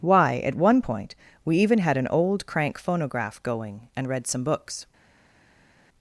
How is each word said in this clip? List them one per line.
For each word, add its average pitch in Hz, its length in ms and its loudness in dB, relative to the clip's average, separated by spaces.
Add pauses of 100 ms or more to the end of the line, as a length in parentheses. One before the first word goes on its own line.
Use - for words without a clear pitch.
Why, 160 420 4
at 135 120 -2
one 226 260 4
point 107 360 -6 (300)
we 165 120 2
even 214 220 4
had 156 180 2
an 131 100 -2
old 185 380 0
crank 151 320 -4
phonograph 131 680 -4
going 113 380 -6 (140)
and 135 140 -6
read 131 180 -4
some 127 160 -4
books. - 440 -6 (1160)